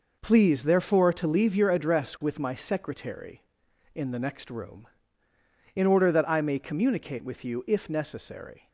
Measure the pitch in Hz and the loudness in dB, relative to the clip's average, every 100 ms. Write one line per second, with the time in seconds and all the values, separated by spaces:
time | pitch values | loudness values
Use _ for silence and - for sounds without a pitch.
0 | _ _ - 226 196 135 143 180 - 196 | _ _ 4 6 6 4 2 2 4 4
1 | 175 170 160 170 226 190 202 175 151 165 | 4 2 0 2 2 2 2 2 2 0
2 | 120 - 147 143 135 131 - 190 - 135 | 0 -4 -4 -2 -6 -6 -4 -4 -4 -10
3 | 123 - 87 - _ _ _ _ _ - | -10 -10 -14 -18 _ _ _ _ _ -8
4 | 135 123 131 - - 120 92 95 117 _ | -6 -4 -6 -8 -12 -12 -12 -16 -20 _
5 | _ _ _ _ _ _ _ - 190 190 | _ _ _ _ _ _ _ 0 4 6
6 | 185 160 143 160 151 139 - 156 254 214 | 6 4 2 0 0 -4 -4 -2 0 0
7 | - 127 - 135 123 120 - 208 - 156 | -6 -10 -8 -10 -6 -6 -2 -4 -2 -6
8 | 147 - - 95 82 - _ | -6 -10 -12 -14 -14 -18 _